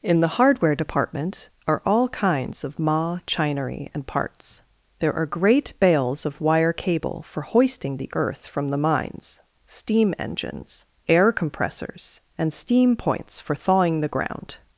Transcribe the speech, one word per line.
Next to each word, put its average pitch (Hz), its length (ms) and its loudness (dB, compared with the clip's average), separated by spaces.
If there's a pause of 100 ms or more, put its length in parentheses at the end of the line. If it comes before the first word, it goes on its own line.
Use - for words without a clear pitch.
In 170 160 4
the 165 200 2
hardware 247 340 4
department 143 760 -4 (180)
are 156 180 0
all 233 240 4
kinds 151 540 -2
of 147 180 -6
ma 160 480 0
chinery 143 680 -2
and 139 140 -6
parts. - 560 -6 (380)
There 156 120 2
are 160 120 -2
great 202 560 2
bales 147 440 4
of 143 140 -4
wire 160 320 2
cable - 520 -2
for - 180 -8
hoisting 180 560 2
the 131 160 -8
earth - 340 -4
from 143 220 -4
the 139 80 0
mines, - 640 -2 (240)
steam 214 520 0
engines, - 680 -8 (240)
air 185 240 6
compressors, - 880 -6 (160)
and 160 160 -2
steam 247 420 2
points - 460 -4
for - 160 -4
thawing 180 420 2
the 151 80 0
ground. - 520 -6 (180)